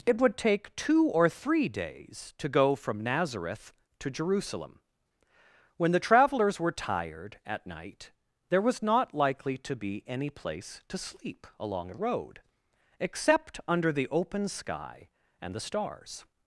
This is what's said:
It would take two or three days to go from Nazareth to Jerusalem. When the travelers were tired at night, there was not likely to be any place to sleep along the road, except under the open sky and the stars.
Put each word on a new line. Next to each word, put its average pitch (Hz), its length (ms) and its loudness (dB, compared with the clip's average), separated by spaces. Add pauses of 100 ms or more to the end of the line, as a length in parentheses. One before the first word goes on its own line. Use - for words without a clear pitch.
It 240 120 4
would 247 180 4
take - 400 0
two 320 300 4
or 170 240 4
three 277 400 0
days 85 680 -8
to 151 120 -4
go 139 260 6
from 107 260 -4
Nazareth 117 720 -4 (280)
to 143 100 -6
Jerusalem. 160 720 -4 (960)
When 170 140 2
the 180 80 4
travelers 233 600 4
were 170 120 0
tired 85 760 -6
at - 220 -8
night, 85 440 -14 (360)
there 185 140 4
was 233 200 0
not 220 320 2
likely 139 440 0
to 131 180 -6
be 104 300 -6
any 131 240 -4
place - 580 -10
to 190 100 -8
sleep - 480 -12 (120)
along 92 340 -6
the 107 60 -14
road, 170 460 -6 (580)
except - 680 0
under 165 240 2
the 139 180 0
open 190 380 -2
sky 76 600 -10 (320)
and 90 120 -8
the - 60 -6
stars. - 680 -8 (200)